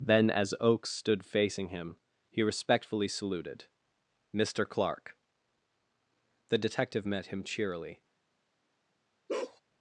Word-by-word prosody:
Then, 110 -2 +7
as 100 -1 +1
Oakes 115 -1 +4
stood 105 -4 +1
facing 100 -2 +1
him, 85 -2 -9 0.3
he 115 - +1
respectfully 110 -1 +2
saluted 95 -4 -5 0.7
"Mister - - +1
Clark." - - -2 1.3
The - - +5
detective 110 0 -1
met 100 -3 -3
him 95 -1 -7
cheerily. 95 -7 -4
105 Hz, 100 wpm, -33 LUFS, 95-110 Hz, 1.3 s, Then